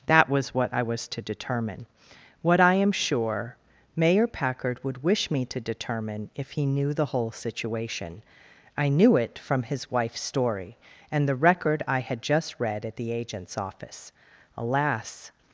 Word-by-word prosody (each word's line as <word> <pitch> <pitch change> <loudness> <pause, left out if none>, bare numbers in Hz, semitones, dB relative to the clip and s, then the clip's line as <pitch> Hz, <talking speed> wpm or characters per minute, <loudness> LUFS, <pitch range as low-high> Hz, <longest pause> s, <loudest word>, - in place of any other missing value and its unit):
That 160 -2 +8
was 140 -2 0
what 125 0 0
I 125 - +1
was 115 0 -4
to 115 - -6
determine; 115 +2 -5 0.6
what 175 +2 +5
I 180 0 +9
am 200 +2 +4
sure 115 - -1 0.4
Mayor 175 +7 +5
Packard 130 - -3
would 130 -1 -6
wish 200 +6 +2
me 135 -5 0
to 130 +1 -6
determine 110 -2 -5
if 140 -2 -8
he 150 - -1
knew 140 +1 +1
the 150 -3 -1
whole 120 -3 0
situation 115 -5 -6 0.5
I 145 -1 +1
knew 200 - +7
it 115 - 0
from 135 -3 -1
his 130 +3 -6
wife's 120 -2 -1
story 115 -5 -2 0.3
and 145 -2 +2
the 140 - +2
record 155 0 +4
I 130 - +2
had 125 -1 -6
just 155 +3 0
read 110 -2 -2
at 110 -1 -8
the 115 -1 -5
agent's 115 -5 -7
office. - - -9 0.4
Alas! 130 0 -2
125 Hz, 165 wpm, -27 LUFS, 115-145 Hz, 0.6 s, I